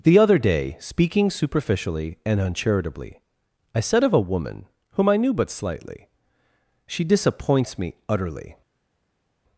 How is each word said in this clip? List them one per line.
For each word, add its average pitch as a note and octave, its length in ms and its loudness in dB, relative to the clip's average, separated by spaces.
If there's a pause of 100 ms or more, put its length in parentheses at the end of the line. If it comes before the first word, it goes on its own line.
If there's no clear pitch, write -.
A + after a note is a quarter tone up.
The E3+ 140 6
other G#3 220 6
day, D#2 400 0
speaking G3 500 0
superficially F#2 960 -4
and G#2 160 2
uncharitably, F2 800 -4 (540)
I A#2+ 60 0
said A#3 220 2
of B3+ 100 2
a G#2 160 2
woman, D2 360 -4 (280)
whom G3 140 2
I G3+ 100 4
knew B3 140 0
but C#3 200 -2
slightly, - 580 -10 (800)
"She - 160 -6
disappoints C#3+ 720 0
me F2 200 -6 (120)
utterly. F#2 460 -4 (1000)